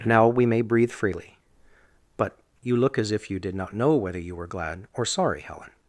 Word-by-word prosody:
Now 115 0 +7
we 120 +1 +4
may 115 0 +3
breathe 115 +1 +3
freely. 95 -5 -4 0.8
But - - -2 0.2
you 125 0 0
look 130 +3 +2
as 105 -1 0
if 110 0 -3
you 95 -1 -4
did 95 0 -6
not 95 +1 -7
know 135 +9 +4
whether 90 -10 -2
you 90 +1 -10
were 85 0 -10
glad 85 +1 -8
or - - -2
sorry, - - 0
Helen." - - -15
105 Hz, 215 wpm, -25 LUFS, 90-120 Hz, 0.8 s, Now